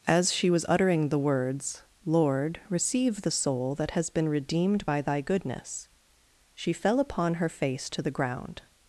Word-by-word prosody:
As 180 +2 +5
she 185 - +3
was 170 -2 +3
uttering 175 -3 +3
the 150 - +1
words, 135 -1 -1 0.2
"Lord, 155 -1 +2
receive 210 - +1
the 170 - -1
soul 135 -2 0
that 155 +1 -3
has 170 -2 -1
been 160 -1 0
redeemed 165 +7 0
by 145 -1 0
Thy 145 -1 -1
goodness," 190 +5 -4 0.7
she 170 -3 -2
fell 200 +10 +2
upon 170 -11 0
her 165 -2 -1
face 140 -4 -3
to 165 - -4
the 155 -2 -3
ground. 130 -2 -5
160 Hz, 170 wpm, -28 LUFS, 145-175 Hz, 0.7 s, As